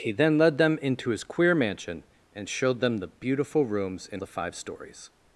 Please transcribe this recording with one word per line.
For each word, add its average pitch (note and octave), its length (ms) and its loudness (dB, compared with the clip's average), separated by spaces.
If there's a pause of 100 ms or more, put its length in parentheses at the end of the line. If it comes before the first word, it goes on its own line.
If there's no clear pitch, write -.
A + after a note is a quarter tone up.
He A#2 80 -2
then D3+ 280 4
led D#3+ 180 6
them D#3 240 4
into C3 300 -2
his G#2 120 -4
queer F3 300 2
mansion G2 520 -2 (280)
and G2+ 160 -10
showed C3 300 0
them A#2 220 0
the F2+ 60 -8
beautiful C3+ 600 -2
rooms F#2+ 400 -4
in G2 120 -10
the F#2+ 120 -8
five F2 260 -6
stories. - 560 -14 (260)